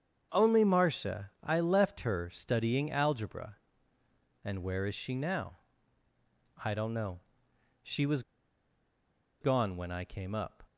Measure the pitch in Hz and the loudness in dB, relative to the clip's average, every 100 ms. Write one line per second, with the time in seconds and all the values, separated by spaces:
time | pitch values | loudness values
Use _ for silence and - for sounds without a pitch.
0 | _ _ _ 180 220 226 214 180 180 - | _ _ _ 4 6 6 6 6 4 2
1 | 98 98 98 _ - 165 170 190 196 - | -4 -6 -8 _ -2 0 4 4 2 0
2 | 123 90 87 - - 117 113 127 147 139 | -2 0 -2 -8 -2 0 2 0 0 0
3 | 147 127 107 90 82 - _ _ _ _ | 0 0 -6 -8 -12 -14 _ _ _ _
4 | _ _ _ _ 104 95 92 95 98 - | _ _ _ _ -6 -4 -2 -2 -2 -4
5 | - 127 156 185 95 - _ _ _ _ | -4 -4 -2 -4 -6 -12 _ _ _ _
6 | _ _ _ _ _ - 113 104 110 113 | _ _ _ _ _ -8 -4 -2 -2 -2
7 | 104 87 _ _ _ _ _ _ - - | -4 -6 _ _ _ _ _ _ -8 -2
8 | 143 147 - _ _ _ _ _ _ _ | 0 0 -4 _ _ _ _ _ _ _
9 | _ _ _ _ 139 131 104 90 87 90 | _ _ _ _ 0 2 0 -2 -6 -6
10 | 90 - 92 107 95 _ - | -6 -8 -6 -4 -6 _ -20